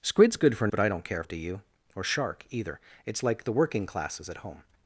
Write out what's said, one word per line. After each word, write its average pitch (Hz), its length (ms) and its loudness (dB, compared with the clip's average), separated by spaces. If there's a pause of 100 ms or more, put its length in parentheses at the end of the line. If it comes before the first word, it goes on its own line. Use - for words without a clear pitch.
Squid's 226 360 6
good 127 200 4
for 113 100 0
but 95 120 0
I 101 100 4
don't 90 160 -2
care 82 200 -4
it, - 60 -10
do 87 80 -8
you? 87 260 -6 (340)
or 95 80 -6
shark - 460 -4
either. 92 300 -6 (260)
It's - 180 -6
like 117 200 0
the 120 80 -2
working 113 340 2
classes 80 440 -8
at 82 80 -10
home. 78 240 -14 (240)